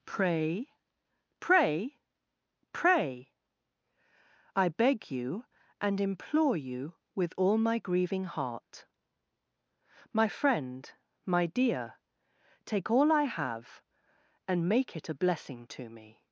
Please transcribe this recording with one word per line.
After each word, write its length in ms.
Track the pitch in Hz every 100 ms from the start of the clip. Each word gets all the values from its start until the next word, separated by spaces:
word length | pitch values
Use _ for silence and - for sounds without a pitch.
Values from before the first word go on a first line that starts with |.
Pray, 640 | - - 185 165 156 180 277 _ _ _ _ _ _ _
pray, 580 | - 370 214 151 240 _ _ _ _ _ _ _ _
pray, 580 | - 349 349 156 123 - _ _ _ _ _ _ _ _ _ _ _ _
I 140 | 196 180
beg 420 | - 247 233 -
you 340 | 127 123 196 - _ _ _
and 200 | 208 196
implore 580 | 196 190 - 311 302 180
you 380 | 131 123 147 _ _
with 200 | - 175 -
all 200 | 190 220
my 200 | 226 226
grieving 460 | - 180 180 190
heart, 600 | 185 - 127 117 _ - - _ _ _ _ _ _ _ _ _ _ - -
my 160 | 220 220
friend 640 | - 285 190 131 127 - - _ _
my 200 | - 175
dear! 500 | 170 247 254 139 117 - _ _ _ _ _ _
take 260 | - 208 175
all 220 | 240 302
I 120 | 311
have, 580 | 285 196 135 117 120 - _ _ _ _ _ _ -
and 220 | 180 170
make 260 | 226 254
it 140 | 165 -
a 40 |
Blessing 540 | 147 180 165 - 123 117
to 220 | - 117
me! 360 | 113 107 110 _